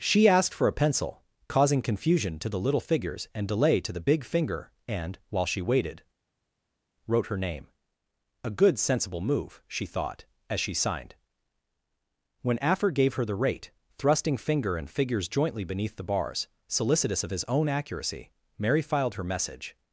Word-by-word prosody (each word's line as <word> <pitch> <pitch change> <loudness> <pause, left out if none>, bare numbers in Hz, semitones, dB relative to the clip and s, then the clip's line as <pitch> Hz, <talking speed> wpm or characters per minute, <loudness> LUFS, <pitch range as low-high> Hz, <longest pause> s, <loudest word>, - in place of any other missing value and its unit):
She 215 +1 +7
asked 185 -2 +5
for - - +3
a - - +2
pencil 150 -2 0 0.3
causing 140 -1 +4
confusion 110 - +1
to 110 - -4
the 100 -4 -3
little 140 +9 +2
figures 160 -2 -2
and 105 -2 -3
delay 105 0 +4
to - - -5
the 90 -1 -8
big 145 -1 +4
finger 165 +3 -2 0.2
and, 95 -4 -5
while 90 -3 0
she 90 +3 -1
waited, 125 +7 0 1.0
wrote 115 -1 +1
her 105 - -3
name. 85 -6 -5 0.7
"A - - -3
good, 195 - +5
sensible 100 -10 0
move," - - -2
she - - -4
thought, - - -6 0.2
as - - 0
she - - -2
signed. - - -1 1.3
When 120 -1 +1
Affer 190 - +2
gave 135 -4 +3
her 125 - 0
the 105 -3 -4
rate, - - -1 0.3
thrusting 150 0 +3
finger 125 - -1
and 70 -3 -7
figures 115 - -1
jointly 140 -8 0
beneath 100 +4 -4
the - - -9
bars, 100 - -1 0.2
solicitous - - +2
of - - -7
his 95 - -2
own 145 +5 +1
accuracy, 145 +1 -4 0.3
Mary 130 +10 +3
filed 140 -6 0
her 95 -3 -6
message. 90 +1 -4
120 Hz, 170 wpm, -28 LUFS, 95-145 Hz, 1.3 s, She